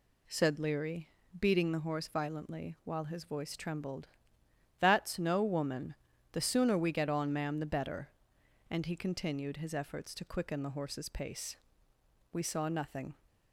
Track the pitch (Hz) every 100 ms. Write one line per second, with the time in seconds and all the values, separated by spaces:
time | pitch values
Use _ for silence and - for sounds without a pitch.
0 | _ _ _ - 160 151 151 147 156 170
1 | 160 _ _ 180 202 180 170 160 160 160
2 | - 160 151 156 - 160 160 165 - 160
3 | 156 170 - 147 147 - - 151 143 135
4 | - _ _ _ _ _ _ _ 180 208
5 | - - 165 185 214 175 143 131 139 -
6 | _ _ _ 165 - 254 254 190 170 160
7 | 151 147 143 143 147 151 151 147 135 -
8 | 143 _ _ _ _ _ _ 170 160 175
9 | 185 180 170 139 143 143 160 156 147 151
10 | - - - - 170 147 139 139 143 -
11 | 151 - 135 - - - - _ _ _
12 | _ _ _ 170 165 160 156 165 139 170
13 | 160 - _ _ _